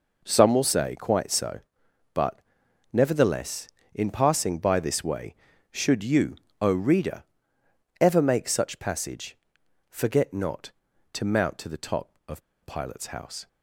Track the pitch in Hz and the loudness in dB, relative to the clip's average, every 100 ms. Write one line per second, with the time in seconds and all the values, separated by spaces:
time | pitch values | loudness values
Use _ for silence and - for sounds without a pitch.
0 | _ _ - - 110 123 135 92 67 64 | _ _ -2 6 6 6 2 0 -2 -6
1 | - 101 - - 58 - _ _ _ _ | 0 0 0 -4 -4 -10 _ _ _ _
2 | _ - 67 - _ _ _ _ _ 110 | _ -2 -2 -4 _ _ _ _ _ 0
3 | 139 151 113 67 - - - _ _ - | 2 4 2 2 -6 -12 -14 _ _ -4
4 | 107 117 139 160 98 82 98 92 80 - | -4 2 2 2 -2 0 2 2 0 -4
5 | 82 64 57 _ _ _ _ - - 123 | -4 -6 -8 _ _ _ _ -4 0 0
6 | 107 147 78 - _ _ 104 92 107 185 | 2 0 0 -6 _ _ 0 2 2 2
7 | 151 - _ _ _ _ _ _ _ _ | 0 -8 _ _ _ _ _ _ _ _
8 | 175 170 143 123 - - - - - 87 | 4 6 4 2 0 -2 -2 -4 -6 -6
9 | - 62 - _ _ _ _ _ _ - | -8 -10 -14 _ _ _ _ _ _ -4
10 | 117 143 - 98 92 - - _ _ _ | 0 0 0 -4 -6 -6 -14 _ _ _
11 | _ - 104 107 87 - 82 78 - 80 | _ -6 0 2 0 -4 -12 -12 -6 -6
12 | - _ - 78 _ _ - - 65 - | -6 _ -16 -16 _ _ -12 -10 -8 -10
13 | - 60 - - - _ | -12 -12 -12 -16 -18 _